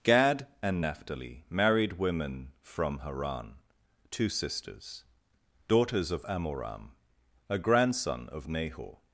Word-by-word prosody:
Gad 135 +4 +7 0.2
and 95 -3 +1
Naphtali 65 -4 -6
married 105 0 +4
women 70 -8 -2
from 75 -5 -3
Haran, 70 -2 -6 0.6
two - - +1
sisters, - - -5 0.6
daughters 110 -6 +4
of 85 - -3
Amoram, 85 -8 -5 0.5
a 100 -1 0
grandson 120 - +3
of - - -10
Nahor. 80 -1 -5
85 Hz, 105 wpm, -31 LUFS, 70-110 Hz, 0.6 s, Gad